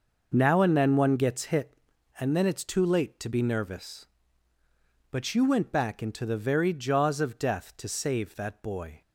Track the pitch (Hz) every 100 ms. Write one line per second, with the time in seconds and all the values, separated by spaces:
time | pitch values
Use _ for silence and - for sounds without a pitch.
0 | _ _ _ 127 135 175 190 151 139 139
1 | 139 135 131 127 - 160 - _ _ _
2 | _ - 131 160 190 156 - 190 180 180
3 | 143 _ 117 120 120 113 98 90 - -
4 | - _ _ _ _ _ _ _ _ _
5 | _ 131 - 226 262 269 175 151 117 -
6 | 110 - 113 110 113 147 175 156 123 139
7 | 151 143 147 - 131 95 - - 101 -
8 | 151 123 101 - 104 - 110 95 80 78
9 | _